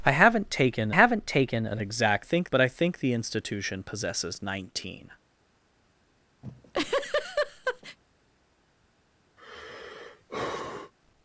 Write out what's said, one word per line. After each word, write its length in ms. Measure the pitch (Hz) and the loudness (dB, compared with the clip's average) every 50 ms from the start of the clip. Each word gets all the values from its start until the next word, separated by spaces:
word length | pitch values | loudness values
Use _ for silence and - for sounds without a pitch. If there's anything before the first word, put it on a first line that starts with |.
| - | 4
I 100 | 139 135 | 4 6
haven't 360 | 147 190 233 233 220 190 - | 8 6 6 6 4 -2 -2
taken 420 | - - 135 131 - - 110 107 | 0 2 2 2 2 0 -2 2
haven't 340 | - 180 226 247 127 - - | 6 6 6 6 4 -2 -4
taken 400 | - - 147 131 - - 117 110 | 0 2 2 2 4 2 -2 -2
an 140 | 107 104 113 | -2 -2 -4
exact 480 | 107 101 113 117 117 107 104 101 | -4 -6 0 2 4 4 4 2
think, 320 | - - - 175 180 - | 0 0 0 0 0 2
but 80 | - 127 | 4 4
I 80 | 127 123 | 4 2
think 320 | - - 170 175 175 - | 2 0 -2 -2 0 0
the 140 | - 131 120 | 0 0 0
institution 680 | 117 113 - - 110 - - 110 101 95 - 101 95 | 0 -2 -2 -4 -4 -4 -4 -6 -4 -4 -6 -6 -8
possesses 600 | 95 - - 104 107 87 85 - - 87 92 - 101 | -8 -8 -8 -6 -4 -4 -4 -4 -6 -6 -8 -8 -6
nineteen. 680 | 98 95 98 92 95 _ - - 92 90 - - - - _ _ _ _ _ _ _ _ _ _ _ _ _ _ _ _ _ _ _ _ _ _ _ _ _ - - - - - - _ 349 294 - - 554 554 - - 605 605 719 740 640 587 - - - - 523 494 - - - - _ _ _ _ _ _ _ _ _ _ _ _ _ _ _ _ _ _ _ _ _ _ _ _ _ _ _ _ _ - - - - - - - - - - - - - - - _ _ _ - - - - - - - - - - - - _ _ _ _ _ _ | -6 -6 -6 -8 -8 _ -10 -10 -10 -14 -16 -18 -20 -20 _ _ _ _ _ _ _ _ _ _ _ _ _ _ _ _ _ _ _ _ _ _ _ _ _ -20 -18 -18 -20 -20 -8 _ -4 -2 0 -2 -2 -2 0 -4 -4 -4 -2 -2 -2 -2 -2 -6 -6 -6 -6 -6 -6 -14 -20 -20 _ _ _ _ _ _ _ _ _ _ _ _ _ _ _ _ _ _ _ _ _ _ _ _ _ _ _ _ _ -20 -20 -20 -18 -18 -18 -18 -18 -16 -18 -18 -18 -18 -20 -20 _ _ _ -8 -8 -6 -6 -6 -8 -10 -10 -12 -14 -14 -16 _ _ _ _ _ _